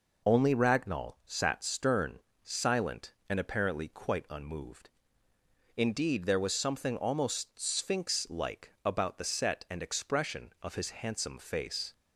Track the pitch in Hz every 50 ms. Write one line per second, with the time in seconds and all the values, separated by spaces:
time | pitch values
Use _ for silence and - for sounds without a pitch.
0 | _ _ _ _ _ 104 113 123 135 143 139 117 123 123 127 127 - 101 85 69
1 | 62 60 - _ _ - - - - 82 65 - - - - - - 135 127 104
2 | 82 65 57 - _ _ _ _ _ - - - - 123 123 120 101 73 58 -
3 | - - _ _ _ - 98 95 92 - - 110 101 98 80 76 78 78 _ -
4 | - - 104 85 - _ 78 76 71 73 80 76 67 62 - - - - _ _
5 | _ _ _ _ _ _ _ _ _ _ _ _ _ _ _ - 117 117 107 139
6 | 156 165 139 107 90 98 98 95 95 95 - - - 135 139 - - 135 120 -
7 | - 117 139 156 143 117 - - - _ _ - - - - - - - 196 190
8 | 175 - - - - - - 82 76 64 53 _ - - _ _ _ 101 95 107
9 | 95 90 - - 87 - - - 127 110 78 - - _ 90 87 82 - - -
10 | - - 139 143 156 - - 67 62 - _ _ - - - 104 90 - - -
11 | - 113 107 - - 76 65 60 - - - 82 69 - - - - - _ _
12 | _ _ _